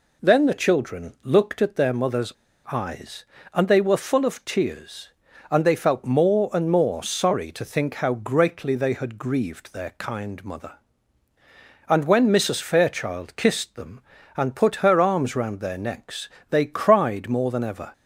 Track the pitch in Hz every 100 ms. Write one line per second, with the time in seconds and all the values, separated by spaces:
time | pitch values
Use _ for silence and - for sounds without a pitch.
0 | _ _ 160 254 294 - - 165 117 90
1 | 85 - 131 175 208 - 202 - 135 123
2 | 131 120 113 - _ _ - 127 92 76
3 | - - _ - - - 190 196 196 196
4 | - 269 269 - - 202 120 76 - -
5 | - _ _ - - 151 165 160 156 131
6 | 127 131 180 208 202 185 165 175 131 82
7 | - - 180 143 80 - 117 151 147 -
8 | 139 120 110 139 170 170 139 131 135 127
9 | 131 113 127 135 95 78 - 98 87 _
10 | - 110 104 95 95 80 80 - _ _
11 | _ _ _ _ _ - - _ - 160
12 | 147 214 240 196 - 139 - 165 165 -
13 | 98 90 90 - - - - - 78 117
14 | _ - - - 135 - - - 196 175
15 | 185 190 127 127 113 101 98 92 107 -
16 | - - - - _ 151 147 - - 214
17 | 143 101 - 123 127 120 113 95 - _